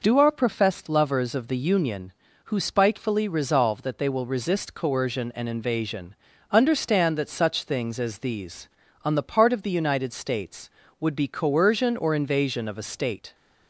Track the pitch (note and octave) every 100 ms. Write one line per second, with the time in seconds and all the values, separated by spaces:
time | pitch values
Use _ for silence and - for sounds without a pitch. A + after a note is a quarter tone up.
0 | G#3+ C4 D4 D4 A#3 - F#3+ - - D#3
1 | D3 C3+ B2 C3+ A#2+ B2+ D3 G3 C#3+ G2
2 | F#2 _ _ _ - G#3 - - G3 -
3 | - G#3 G#3+ D#3+ C3+ D3 A#2 G#2+ C3 -
4 | C#3 C3 B2 C3 C3 G3 - - D#3 C3
5 | B2+ B2+ A#2+ A#2+ A#2+ A#2 A#2 A#2 A2 G2+
6 | F2 - _ _ _ G#3+ C4+ D#4 - G3+
7 | E3+ D#3 D3 - E3 - - C3 A#2 A2+
8 | A#2+ G2+ B2+ A2 F2+ - - _ _ _
9 | D3+ D3+ - - A#3 A#3 G3+ F3 D#3 C#3
10 | C3 - - A#2 F#2+ - - _ _ _
11 | D#3+ C#3 C#3 - D#3 D3 G3 A3 B3 A#3+
12 | D#3+ D3+ C#3 C#3 C#3 B2 A2 G#2 - -
13 | C3+ G2+ - _ _ _